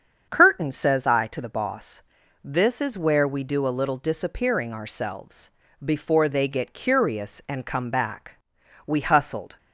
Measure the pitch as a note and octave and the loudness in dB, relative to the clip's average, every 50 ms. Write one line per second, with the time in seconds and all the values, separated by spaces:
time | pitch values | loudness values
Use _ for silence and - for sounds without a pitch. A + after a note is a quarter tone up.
0 | _ _ _ _ _ _ - - E4+ F#4+ F#4 - E3 C#3 C3+ - - D3 C3+ C3 | _ _ _ _ _ _ 6 6 6 6 6 2 -4 -4 -2 0 2 2 2 2
1 | - C3 A#2+ A2+ A2+ A2+ - D3 B2 A2 - A2 G#2+ G2 G2 A2 - - - - | 2 2 2 2 2 -2 -6 -10 -10 -6 -4 -4 -4 -4 -6 -8 -10 -10 -10 -12
2 | _ _ _ _ _ _ _ _ - C#3 C#3 E3 G3 A#3+ B3 - D4 C#4+ A3 G3 | _ _ _ _ _ _ _ _ -14 -2 2 2 2 2 2 0 -4 -4 -4 -2
3 | D#3+ D#3+ D3+ D3 C#3+ C#3 C3+ C#3 C3+ C3 C#3 C#3+ C#3 C3 B2 B2+ C3+ C3+ C3 C3 | 0 2 4 4 2 2 0 -4 -4 -2 -2 0 0 0 0 0 -2 -2 -2 -2
4 | - D#3+ D#3 - - F3 - - B3 B3+ A#3+ E3+ A#2+ A#2 A2+ A2 G#2+ G#2+ - - | -2 -2 -2 -2 -4 -6 -4 -2 -2 0 0 0 -2 -4 -6 -6 -6 -6 -4 -4
5 | A#2 G#2 F#2+ G2 - - - - - - _ _ _ _ _ _ C#3+ C#3 D#3 C#3+ | -4 -4 -6 -8 -12 -14 -12 -12 -12 -14 _ _ _ _ _ _ -2 -2 -2 -2
6 | - - D#3+ D#3+ D#3 D3 C3+ C#3+ C#3 C#3 C#3+ C3+ A#2+ - _ - - B3+ C4 C4+ | 0 2 4 4 4 4 2 0 0 0 -2 -4 -4 -4 _ -6 0 2 2 4
7 | A#3 D3+ A2 G#2 G#2 - - - - - C#3 C3 B2 - - C3 B2 A#2+ B2+ C3 | 2 2 0 -4 -6 -6 -8 -8 -6 -6 -8 -8 -6 -4 -4 -4 -4 0 0 0
8 | A#2 A2 G#2 - _ - - _ _ _ _ _ _ _ - - _ - D3+ D3+ | 0 -2 -6 -12 _ -20 -20 _ _ _ _ _ _ _ -20 -18 _ -2 -2 -2
9 | - - E3 D3 C#3 - - G#2+ E2+ - - _ _ _ | 2 4 4 4 4 2 -6 -6 -8 -10 -20 _ _ _